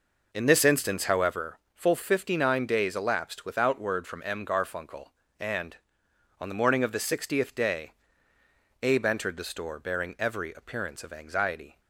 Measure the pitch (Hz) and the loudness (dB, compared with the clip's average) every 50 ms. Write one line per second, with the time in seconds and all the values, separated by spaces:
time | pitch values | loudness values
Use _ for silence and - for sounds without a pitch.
0 | _ _ _ _ _ _ _ 104 117 135 160 156 - 143 147 139 - 107 98 95 | _ _ _ _ _ _ _ 0 6 6 6 8 8 6 6 6 2 -2 -2 -2
1 | - - 98 92 90 87 - 87 80 82 - _ _ _ _ _ - 175 175 - | 0 2 2 4 4 2 2 -2 -8 -8 -12 _ _ _ _ _ 2 2 2 2
2 | - - 196 190 - - 180 160 143 131 131 131 127 117 113 110 104 95 92 101 | 2 0 0 0 2 -2 0 2 2 2 2 2 2 2 2 2 2 0 0 -2
3 | 98 117 113 87 82 - - - - 95 - 113 117 131 135 - 104 101 95 90 | 0 0 0 0 -2 -6 -12 -10 -10 -4 0 2 2 2 2 0 -2 -2 -2 -2
4 | 87 - - 87 - 101 104 104 101 92 95 95 92 - - 85 80 - - 69 | -4 -6 -12 -8 -6 -6 -6 -6 -2 0 0 0 0 0 -6 -12 -12 -10 -14 -16
5 | 69 - _ _ _ _ _ _ - 107 107 92 85 82 - - _ _ _ _ | -16 -16 _ _ _ _ _ _ -4 -4 -2 -4 -4 -6 -12 -20 _ _ _ _
6 | _ _ _ _ _ _ _ _ - 98 98 104 117 123 131 131 127 113 110 107 | _ _ _ _ _ _ _ _ -10 -8 -2 2 4 4 4 4 0 0 -2 -4
7 | - - 165 156 - - 151 139 131 - _ - 117 107 90 80 78 - _ _ | -2 -2 -2 -4 -2 -2 0 0 0 -2 _ -2 0 0 0 -2 -6 -12 _ _
8 | _ _ _ _ _ _ _ _ _ _ _ _ _ _ _ _ - 127 135 127 | _ _ _ _ _ _ _ _ _ _ _ _ _ _ _ _ 2 2 2 4
9 | 110 110 110 107 - 98 85 85 87 - - - 85 82 78 78 - 90 90 90 | 4 2 0 0 -2 -6 -6 -6 -10 -8 -8 -8 -6 -6 -8 -8 -4 -4 -2 -2
10 | 87 87 85 - 107 117 110 104 87 80 - - _ - - 117 101 80 71 - | -2 -4 -4 -4 -4 -2 -2 -4 -6 -6 -8 -14 _ -10 -6 -6 -6 -6 -8 -12
11 | - 85 80 78 78 78 82 95 101 95 82 78 73 71 _ _ _ | -14 -14 -14 -14 -14 -4 0 0 0 0 -2 -6 -12 -20 _ _ _